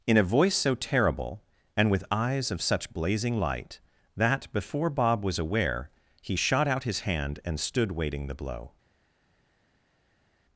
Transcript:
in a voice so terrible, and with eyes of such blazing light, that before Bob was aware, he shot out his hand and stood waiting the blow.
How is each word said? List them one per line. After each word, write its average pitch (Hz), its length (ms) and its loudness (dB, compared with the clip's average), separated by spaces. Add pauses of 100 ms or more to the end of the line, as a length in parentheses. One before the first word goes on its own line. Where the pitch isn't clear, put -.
in 113 100 8
a 107 60 8
voice 135 320 4
so 135 200 2
terrible, 82 640 0 (360)
and 107 140 4
with 95 200 2
eyes 123 400 -2
of 95 100 -4
such - 300 -2
blazing 107 480 -2
light, 69 400 -4 (380)
that 117 340 0
before 147 380 -2
Bob 117 340 2
was 90 160 -2
aware, 80 500 -2 (320)
he 95 140 -4
shot 139 340 0
out 131 160 -2
his 107 160 -4
hand 76 440 -2
and 80 160 -2
stood 113 320 0
waiting 73 360 -4
the 67 60 -6
blow. 62 380 -8 (1800)